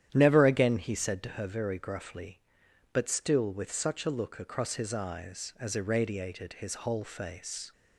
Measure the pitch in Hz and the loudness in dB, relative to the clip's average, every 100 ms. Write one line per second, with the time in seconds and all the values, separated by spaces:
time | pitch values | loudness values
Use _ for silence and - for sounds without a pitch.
0 | _ 135 143 151 135 135 123 113 - 107 | _ 6 8 10 8 6 4 4 -2 -4
1 | - 95 104 - 98 107 104 92 - 98 | -4 -4 -6 -6 -6 -4 -4 -4 -6 -8
2 | - 87 87 - _ _ _ _ _ 127 | -10 -12 -12 -16 _ _ _ _ _ -2
3 | 120 - - 143 107 95 98 - 156 - | 0 -4 2 2 2 -4 -6 -2 -4 -2
4 | 160 127 101 - 95 - 120 - 107 113 | -4 -4 -6 -8 -8 -4 -4 -4 -4 -4
5 | 95 85 90 92 - _ 117 107 95 113 | -6 -8 -10 -12 -14 _ -4 -4 0 2
6 | 110 98 92 87 90 - 101 - 123 113 | 0 -2 -6 -8 -12 -10 -10 -6 -4 -4
7 | 104 - 90 87 - - - _ _ | -6 -10 -10 -10 -12 -12 -12 _ _